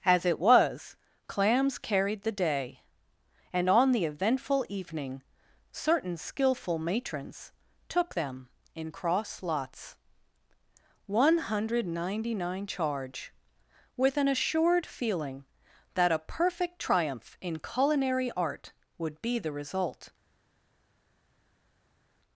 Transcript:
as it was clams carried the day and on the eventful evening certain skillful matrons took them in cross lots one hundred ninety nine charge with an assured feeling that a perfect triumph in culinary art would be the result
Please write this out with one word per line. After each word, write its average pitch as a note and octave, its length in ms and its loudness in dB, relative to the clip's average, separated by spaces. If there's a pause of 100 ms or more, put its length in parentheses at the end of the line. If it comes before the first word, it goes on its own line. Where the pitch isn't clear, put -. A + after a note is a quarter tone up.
as F3+ 220 4
it F3 140 2
was E3+ 560 4 (320)
clams B3 500 2
carried G3+ 460 0
the A3 80 0
day D3 500 -2 (720)
and F3+ 160 2
on B3+ 220 6
the A#3 120 4
eventful A3+ 640 0
evening D#3 540 -6 (500)
certain F3+ 460 0
skillful B3+ 640 0
matrons D#3+ 720 -4 (360)
took F4 280 -2
them C3 360 -4 (280)
in D#3+ 160 -8
cross F#3 500 -2
lots D3+ 540 -6 (1080)
one C#4 320 4
hundred A3 460 -2
ninety F#3+ 480 -4
nine F#3 320 -4
charge C#3 680 -6 (640)
with C4 200 2
an C#4 120 2
assured E4 580 2
feeling D3+ 580 -4 (500)
that F3 180 4
a D#3+ 60 2
perfect - 600 -2
triumph D#3 640 -2
in E3 180 -6
culinary C4 720 0
art - 400 -4 (280)
would D#3 220 -4
be A#3+ 160 -2
the E3 140 -2
result D3 600 -4 (2250)